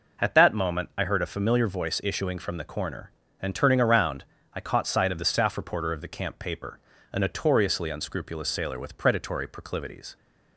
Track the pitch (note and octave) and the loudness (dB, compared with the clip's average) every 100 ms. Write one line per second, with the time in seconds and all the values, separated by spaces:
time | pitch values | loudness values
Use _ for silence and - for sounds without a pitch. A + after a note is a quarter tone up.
0 | _ - A2+ D#3 E3+ G#2 F#2 F2 F2 - | _ -4 4 6 6 6 0 0 -4 -2
1 | F2+ G2 F2 G#2 G#2 B2 A2+ F#2 E2 - | 0 0 0 0 2 2 2 0 -2 -2
2 | G2+ - F#2 F2+ - F2 D2+ - F2+ A1+ | -2 -2 -4 -4 -6 -6 -6 -4 -4 -6
3 | - _ _ _ G2 - C#3 B2+ A#2 A2+ | -14 _ _ _ -6 2 4 6 6 6
4 | E2 C#2 - _ _ F#2 - B2 - A2 | 4 -2 -12 _ _ -12 -2 0 0 0
5 | F#2+ E2+ E2+ - G#2+ - E2+ F2 E2 D#2+ | 0 0 0 2 0 -2 -6 -4 -2 -4
6 | E2+ - F2 - F2+ E2 A#1 G1+ _ - | -6 -6 -6 -6 -8 -8 -10 -14 _ -20
7 | _ G2+ G2 - D#3 C3 G2 - E2 D2+ | _ -2 -2 0 2 4 4 0 -4 -6
8 | - F#2 - D#2+ D2+ - D#2 B1+ C#2 - | -6 -6 -6 -6 -4 -4 -4 -4 -8 0
9 | C3+ G2+ - D#2+ C#2 - - F2 C2+ - | 0 0 -4 -6 -6 -10 -8 -6 -6 -12
10 | - - _ _ _ | -16 -20 _ _ _